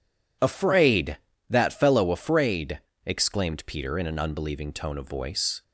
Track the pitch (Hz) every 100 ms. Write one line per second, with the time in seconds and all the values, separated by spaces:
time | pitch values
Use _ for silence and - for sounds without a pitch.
0 | _ _ _ _ - - 190 190 147 104
1 | 73 71 _ _ _ 120 113 - 143 123
2 | 90 87 - 160 131 90 73 76 _ _
3 | - 92 - 104 87 76 - 76 65 80
4 | 82 78 78 76 78 73 73 - 80 71
5 | 67 69 64 - - - _